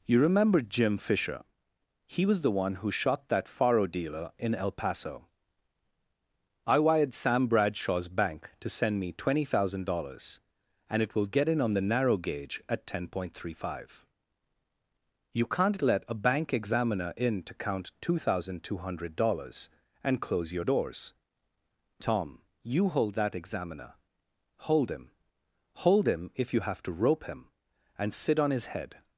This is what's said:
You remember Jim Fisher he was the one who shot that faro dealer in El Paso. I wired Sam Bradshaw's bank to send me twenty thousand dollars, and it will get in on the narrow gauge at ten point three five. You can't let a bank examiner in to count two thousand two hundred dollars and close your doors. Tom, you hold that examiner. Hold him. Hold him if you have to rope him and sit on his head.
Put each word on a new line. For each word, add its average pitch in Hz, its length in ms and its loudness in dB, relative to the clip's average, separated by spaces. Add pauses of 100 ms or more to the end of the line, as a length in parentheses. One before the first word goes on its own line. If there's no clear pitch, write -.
You 120 140 6
remember 190 420 6
Jim 107 360 2
Fisher - 460 -2 (640)
he - 180 0
was 196 160 2
the 139 100 4
one 95 240 0
who 98 160 -2
shot - 380 0
that 98 180 0
faro 120 400 4
dealer 82 500 -6
in 113 160 -2
El 98 200 -4
Paso. 80 540 -6 (1400)
I 123 100 4
wired 151 360 4
Sam 127 340 2
Bradshaw's 104 640 2
bank 90 400 -2 (100)
to - 80 -8
send 107 320 0
me 90 140 -4
twenty 143 320 0
thousand 95 400 0
dollars, 80 560 -6 (480)
and 113 120 0
it 110 140 -2
will 104 120 2
get 139 200 2
in 160 140 2
on 117 100 2
the 98 160 2
narrow 120 300 2
gauge 76 500 -6
at - 180 -4
ten 90 220 -6
point 92 260 -6
three 82 200 -8
five. 73 520 -10 (1300)
You 117 140 0
can't 190 360 0
let 113 280 2
a 117 60 -4
bank 127 380 0
examiner 107 600 -2
in 113 280 -2
to - 100 -14
count 95 380 -6 (100)
two 175 160 0
thousand 90 460 -2
two 101 140 -6
hundred 85 380 -8
dollars 82 540 -2 (340)
and 131 160 0
close 85 320 -2
your 85 140 -4
doors. 95 500 -2 (880)
Tom, 87 420 -2 (220)
you 156 260 0
hold 117 260 2
that 104 200 -2
examiner. 85 600 -8 (680)
Hold 147 300 2
him. 65 200 -10 (720)
Hold 185 260 6
him 87 260 -2
if 123 200 -2
you 110 60 4
have 98 220 -6
to 92 100 -6
rope 123 320 2
him 127 240 -12 (520)
and 104 120 0
sit 151 260 2
on 147 120 2
his 127 160 0
head. - 320 -8 (180)